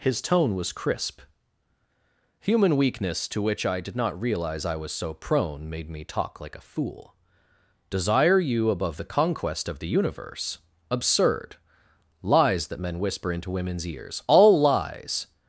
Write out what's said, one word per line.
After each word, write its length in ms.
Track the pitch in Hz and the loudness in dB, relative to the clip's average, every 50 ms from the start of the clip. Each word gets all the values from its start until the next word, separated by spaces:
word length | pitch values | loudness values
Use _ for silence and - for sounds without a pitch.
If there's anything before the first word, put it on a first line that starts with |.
His 180 | - 139 120 - | 2 0 0 0
tone 360 | - - 180 180 160 120 98 | 0 2 4 4 4 4 2
was 160 | 92 87 - | 0 -2 -4
crisp. 500 | - - - 147 123 - - - - - - _ _ _ _ _ _ _ _ _ _ _ _ _ _ _ _ _ _ _ _ _ _ _ | -6 -4 -2 -2 -2 -2 -4 -10 -10 -14 -20 _ _ _ _ _ _ _ _ _ _ _ _ _ _ _ _ _ _ _ _ _ _ _
"Human 360 | - - 220 226 202 180 151 | 0 2 4 6 6 4 6
weakness 520 | 139 139 131 - - 101 90 82 - - | 4 2 2 0 0 -4 -2 -2 -4 -6
to 140 | - - 107 | -4 -4 -2
which 260 | 101 107 107 - - | 0 0 -2 0 -2
I 140 | 104 92 92 | -2 -2 -2
did 140 | 87 101 95 | -6 -6 -4
not 240 | 120 120 104 73 90 | -2 -2 -2 -2 -2
realize 460 | 107 123 107 87 85 80 78 80 - | -2 -2 0 0 -2 -4 -4 -4 -2
I 100 | 87 80 | -2 -2
was 160 | 80 78 78 | -4 -6 -8
so 220 | - - 90 82 78 | -6 -6 -6 -6 -8
prone 560 | _ - - 151 143 104 78 73 73 78 78 | _ -2 0 2 2 2 0 -4 -8 -8 -8
made 220 | 80 80 80 78 | -6 -8 -8 -8
me 120 | 80 76 76 | -10 -10 -12
talk 380 | - - 107 85 - _ - | -6 -4 -4 -4 -4 _ -12
like 140 | 78 76 - | -14 -12 -12
a 120 | - - | -16 -20
fool. 460 | _ _ 156 143 92 64 - - - _ _ _ _ _ _ _ _ _ _ _ _ _ _ _ _ | _ _ -4 -4 -4 -6 -10 -18 -20 _ _ _ _ _ _ _ _ _ _ _ _ _ _ _ _
Desire 480 | - 95 85 101 107 127 147 170 190 190 | -4 -2 0 2 4 4 6 6 4 4
you 320 | 180 139 120 113 110 113 | 2 2 0 2 2 2
above 260 | 104 87 95 85 78 | 2 2 0 -2 -2
the 80 | - - | -6 -8
conquest 640 | - - 143 156 180 160 - - 82 76 - - - | -2 0 2 2 2 0 -2 -2 -4 -4 -4 -6 -6
of 120 | 78 71 | -6 -6
the 80 | 82 85 | -4 -2
universe? 720 | 104 190 208 95 - - 50 50 - - - - - - _ _ _ _ _ _ | 0 0 0 -2 -4 -8 -12 -12 -10 -10 -8 -10 -10 -12 _ _ _ _ _ _
Absurd! 640 | 123 123 - - - - 196 139 85 - - - - _ _ _ _ _ _ _ _ _ _ _ _ _ | -4 -2 0 0 2 4 4 2 2 0 -6 -14 -20 _ _ _ _ _ _ _ _ _ _ _ _ _
Lies 460 | - 92 131 160 151 123 98 87 82 - | 0 4 4 4 6 4 2 0 -4 -6
that 120 | - 67 | -6 -6
men 180 | 90 87 85 85 | -6 -6 -4 -2
whisper 320 | 98 98 - - - 92 | -2 -4 -4 -4 -4 -4
into 200 | 85 87 85 95 | -4 -4 -4 -4
women's 360 | 92 92 90 90 90 87 80 | -4 -2 -2 -2 -4 -4 -6
ears! 360 | 85 78 62 57 - - - - | -6 -8 -8 -12 -12 -12 -10 0
All 320 | - 139 175 202 220 190 151 | 4 6 8 8 8 8 6
lies!" 680 | 143 143 135 101 78 - - - - - - - - _ _ _ _ | 4 4 2 2 -2 -4 -10 -12 -10 -8 -8 -8 -8 _ _ _ _